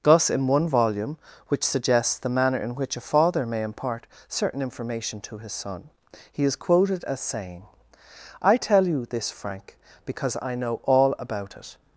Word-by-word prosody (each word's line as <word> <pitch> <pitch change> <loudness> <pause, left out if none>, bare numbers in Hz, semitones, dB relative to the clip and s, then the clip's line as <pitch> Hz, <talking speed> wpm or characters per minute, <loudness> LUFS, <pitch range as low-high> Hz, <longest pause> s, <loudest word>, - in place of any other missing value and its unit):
Thus, 160 +2 +7
in 135 0 0
one 145 +5 +3
volume, 115 0 0 0.3
which 145 - -1
suggests 125 -2 +3
the 130 - -5
manner 130 +1 +2
in 120 +3 -6
which 135 -1 -3
a 120 - -8
father 155 +1 +3
may 115 -1 -3
impart 115 +2 -6 0.2
certain 140 - -2
information 115 -3 -5
to 110 -1 -10
his 110 -2 -10
son, 95 -3 -7 0.4
he 145 - -1
is 140 -2 +2
quoted 185 0 +2
as 135 -1 -4
saying, 95 -6 -5 0.7
"I 205 +6 +6
tell 200 -5 +4
you 140 -8 -1
this, 115 -3 -3
Frank, 100 -1 -10 0.3
because - - -3
I 125 -1 -5
know 120 -2 -4
all 135 0 +5
about 105 -6 -7
it." - - -15
125 Hz, 175 wpm, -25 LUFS, 115-140 Hz, 0.7 s, Thus